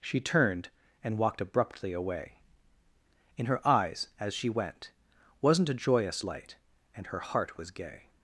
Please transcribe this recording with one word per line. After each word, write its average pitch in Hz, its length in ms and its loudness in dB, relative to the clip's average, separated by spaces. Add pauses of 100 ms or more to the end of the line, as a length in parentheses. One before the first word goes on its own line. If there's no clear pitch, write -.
She - 180 -2
turned 110 500 2 (340)
and 110 140 -2
walked 110 240 0
abruptly 98 520 -2
away. 90 480 -6 (960)
In 127 80 -2
her 127 200 -2
eyes 110 440 2 (100)
as 104 140 -4
she - 160 -2
went 107 420 -4 (500)
wasn't 160 280 6
a 139 40 0
joyous 120 520 2
light, - 320 -8 (400)
and 101 120 -12
her 90 120 -8
heart - 380 -4
was 85 140 -12
gay. - 380 -14 (140)